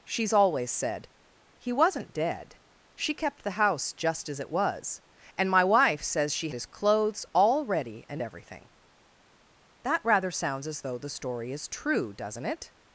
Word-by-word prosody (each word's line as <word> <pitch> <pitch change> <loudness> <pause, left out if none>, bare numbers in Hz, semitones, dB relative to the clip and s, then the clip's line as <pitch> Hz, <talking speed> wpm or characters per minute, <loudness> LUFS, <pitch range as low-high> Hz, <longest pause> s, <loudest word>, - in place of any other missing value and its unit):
She's 225 -2 -1
always 180 - +4
said 330 +3 -2 0.5
he 245 - -6
wasn't 320 +9 +2
dead. - - -4 0.4
She 305 - -1
kept 290 -2 -4
the 205 - -3
house 200 -7 +2
just 165 -1 -2
as 145 -1 -6
it 140 - -7
was, - - -2 0.4
and 190 0 +2
my 185 -1 +7
wife 185 -7 +6
says 150 -3 0
she 160 +1 -2
his 120 - -6
clothes 215 +1 +1
all 235 - +5
ready - - -3
and - - -6
everything." - - -11 1.1
"That 330 - 0
rather 195 -5 +4
sounds 140 -5 -2
as 155 -1 -6
though 125 -2 -5
the 145 +3 -9
story 125 -2 -6
is 145 +2 -6
true, 305 +1 -1
doesn't - - -8
it?" - - -6
185 Hz, 165 wpm, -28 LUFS, 145-225 Hz, 1.1 s, my